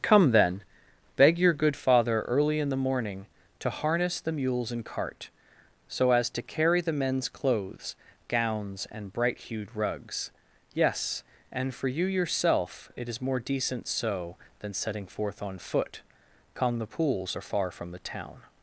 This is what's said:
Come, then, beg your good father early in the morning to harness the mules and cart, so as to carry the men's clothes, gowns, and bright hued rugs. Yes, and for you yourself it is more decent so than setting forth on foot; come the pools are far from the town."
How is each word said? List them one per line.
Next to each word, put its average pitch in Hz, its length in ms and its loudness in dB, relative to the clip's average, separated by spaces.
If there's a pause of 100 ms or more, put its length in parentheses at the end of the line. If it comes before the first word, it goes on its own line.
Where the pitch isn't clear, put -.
Come, 196 300 8
then, 98 320 4 (540)
beg 165 220 6
your 180 140 6
good 147 240 2
father 117 460 4
early 151 360 2
in 147 100 0
the 135 80 0
morning 120 500 -2 (320)
to - 100 -2
harness 170 520 -2
the 160 100 -2
mules 127 400 -2
and 120 140 -4
cart, - 440 -6 (580)
so 127 240 2
as 120 200 4
to 120 120 -4
carry 170 380 2
the 165 120 -2
men's 135 360 0
clothes, 104 680 -2 (340)
gowns, 107 600 -2
and 101 220 -10
bright 120 260 0
hued 107 360 -6
rugs. 98 560 -4 (420)
Yes, - 500 -2 (280)
and 131 240 -4
for 135 140 -2
you 151 160 0
yourself 170 920 0
it 120 140 -6
is 113 120 -6
more 131 180 0
decent 131 480 -4
so 90 500 -4 (240)
than 101 120 -6
setting 104 340 -4
forth 104 340 -4
on 95 180 -6
foot; - 420 -2 (540)
come 120 240 0
the 113 80 -2
pools 110 500 -2
are 98 80 -6
far 98 280 -2
from 87 220 -10
the 90 80 -10
town." - 440 -10 (180)